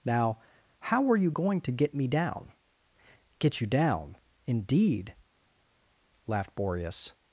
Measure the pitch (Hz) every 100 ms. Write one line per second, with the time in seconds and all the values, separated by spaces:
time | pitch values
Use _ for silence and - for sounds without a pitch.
0 | 123 117 117 110 - _ _ _ - 240
1 | 269 226 180 151 185 190 - 123 147 143
2 | 127 147 170 - - - _ _ _ _
3 | - - _ _ 151 - 107 127 160 85
4 | 73 - _ _ - 117 98 151 214 123
5 | 98 - _ _ _ _ _ _ _ _
6 | _ _ - 104 98 - 98 90 82 -
7 | - _ _